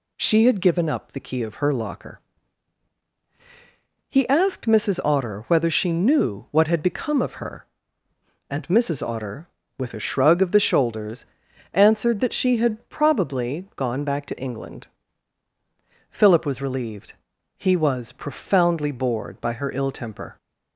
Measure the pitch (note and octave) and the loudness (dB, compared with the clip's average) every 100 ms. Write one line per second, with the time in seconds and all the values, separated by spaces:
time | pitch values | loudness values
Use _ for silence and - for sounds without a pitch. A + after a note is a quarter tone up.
0 | _ - - G#3+ A#3 G#3 F3+ E3 E3 B2 | _ -6 0 4 4 4 2 2 -2 -4
1 | _ - - B2+ A2 - D3 C3 G#2+ E2+ | _ -12 -6 -6 -6 -2 -2 0 -4 -8
2 | D#2+ - _ _ _ _ _ _ _ _ | -14 -16 _ _ _ _ _ _ _ _
3 | _ _ _ _ _ - _ _ _ _ | _ _ _ _ _ -20 _ _ _ _
4 | _ C4+ - D4 F#4+ - - G#3+ G#3 F3+ | _ 0 2 2 0 -2 2 2 2 -2
5 | - C#3+ A#2+ G2+ - E3 E3 - F3 E3 | 0 0 -2 -8 0 2 2 0 0 0
6 | G3+ D4+ C#3 G2+ - D#3 D3+ E3 F3+ - | 2 2 0 -4 -2 0 2 2 0 -4
7 | - D4 D3+ - - - _ _ _ _ | -2 0 -2 -6 -10 -12 _ _ _ _
8 | _ _ _ _ _ C#3+ - G3+ A#3 D3 | _ _ _ _ _ -8 2 2 2 -4
9 | - A2+ G#2+ A#2 E3+ _ _ - B2 G#2+ | -4 -6 -6 -10 -14 _ _ -8 -8 -6
10 | - - C#3 F3 F#3 G#3 - E3 A#2+ A2 | -4 2 4 4 4 2 4 2 2 -2
11 | G#2+ A#2+ - _ _ _ _ - G#3 A3 | -8 -10 -16 _ _ _ _ 4 4 4
12 | A#3+ G#3 B3+ - B3+ A#3 A#3 G#3+ _ - | 0 0 -2 0 0 2 0 -2 _ 0
13 | D4+ C4+ C#3+ C3 A#2+ D3+ F#3+ - B2+ C3 | 2 2 -2 -2 -4 -6 -8 -6 -4 -2
14 | C#3+ C#3 - - C3 A2+ G2+ B2 - _ | -2 -4 -6 -8 -6 -8 -10 -14 -18 _
15 | _ _ _ _ _ _ _ _ _ _ | _ _ _ _ _ _ _ _ _ _
16 | _ - G3+ E3+ D3 B2+ C#3 C3 A#2 G#2 | _ 4 4 4 0 -4 -4 -4 -6 -10
17 | - - _ _ _ _ F#3+ F3+ D#3 B2+ | -16 -20 _ _ _ _ 0 2 2 0
18 | A#2 - C#3+ - - F#3+ F3 E3+ D3 B2 | -8 -10 -10 -10 0 2 4 2 -4 -2
19 | B2+ A2+ G2 G2+ A#2 A#2 C3+ C3 C3+ - | -2 -2 -4 -6 -6 -4 -6 -2 -4 -4
20 | A#2 G2+ G2 - _ _ _ | -10 -8 -12 -14 _ _ _